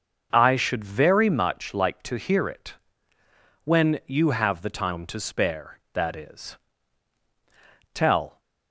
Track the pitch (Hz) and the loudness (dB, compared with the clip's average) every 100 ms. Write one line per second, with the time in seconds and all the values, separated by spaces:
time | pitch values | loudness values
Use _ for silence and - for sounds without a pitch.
0 | _ _ _ 117 123 131 - 120 104 101 | _ _ _ 4 6 4 -2 -4 -6 2
1 | 156 196 220 135 90 - - 101 92 - | 4 4 2 2 0 -2 -8 -2 -2 -2
2 | - 120 - 190 98 - - - _ _ | -8 -8 -2 -2 -2 -8 -16 -20 _ _
3 | _ _ _ _ _ _ - 165 160 156 | _ _ _ _ _ _ 0 2 4 0
4 | - 135 160 117 107 87 98 - 92 85 | -2 0 2 2 0 0 -6 -4 -4 -4
5 | 85 110 - - 92 80 69 - _ 92 | -8 -10 -8 -2 -2 -2 -14 -20 _ -4
6 | 82 80 73 - - - _ _ _ _ | -4 -6 -16 -18 -18 -20 _ _ _ _
7 | _ _ _ _ _ _ - _ _ - | _ _ _ _ _ _ -20 _ _ 0
8 | 160 87 73 _ _ _ _ | 2 2 0 _ _ _ _